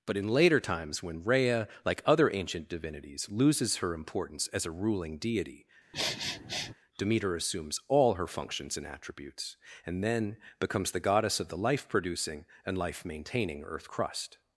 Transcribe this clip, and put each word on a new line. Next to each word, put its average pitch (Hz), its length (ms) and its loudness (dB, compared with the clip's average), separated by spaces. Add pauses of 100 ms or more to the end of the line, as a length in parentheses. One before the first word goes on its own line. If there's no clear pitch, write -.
But 101 120 0
in 101 100 0
later 147 320 6
times, 80 440 -2
when 82 200 -6
Rhea, 120 440 2 (180)
like - 200 0
other 151 260 8
ancient 87 360 -4
divinities, 76 640 -8
loses 120 480 4
her 87 160 0
importance 80 540 -4
as - 180 -2
a 85 60 -4
ruling 87 460 -2
deity, 95 500 -4 (1300)
Demeter 101 380 2
assumes 80 520 -4
all 131 280 6
her 87 120 -2
functions 69 500 -6
and 73 80 -8
attributes, - 720 -12 (280)
and 90 180 -4
then 113 340 0 (220)
becomes 95 320 0
the 92 80 -4
goddess 101 400 4
of 85 100 -4
the 82 80 -6
life 120 320 0
producing 85 560 -2 (200)
and 98 120 -2
life 87 280 -4
maintaining 78 580 -4
earth - 260 -10
crust. - 520 -4 (180)